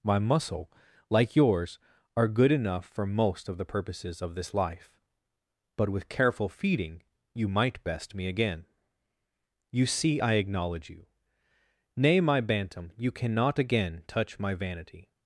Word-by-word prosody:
"My 100 -2 +3
muscle, 135 +9 0 0.4
like 110 +1 +4
yours, 90 - +4 0.4
are 115 -1 +4
good 125 +6 +5
enough 100 -11 +1
for 100 0 -5
most 100 -1 0
of 95 - -6
the 95 - -5
purposes 90 -3 -7
of 85 -1 -7
this 90 -2 -7
life; 95 -3 -4 0.8
but 105 - +1
with 100 -2 -5
careful 120 -6 +2
feeding 165 - -2 0.3
you 110 -3 -2
might 105 +4 +1
best 85 +4 -7
me 95 -1 -5
again. 95 -3 -1 1.1
You 125 +1 +2
see, 150 +2 +2
I 120 -3 +2
acknowledge 85 -6 -1
you. - - -19 0.9
Nay, 150 +8 +6
my 145 -5 +4
bantam, 100 -6 -3
you 125 +2 -1
cannot 120 +5 0
again 105 -11 0
touch 115 -1 -3
my 100 -1 -2
vanity. 90 -3 -9
105 Hz, 150 wpm, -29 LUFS, 90-120 Hz, 1.1 s, Nay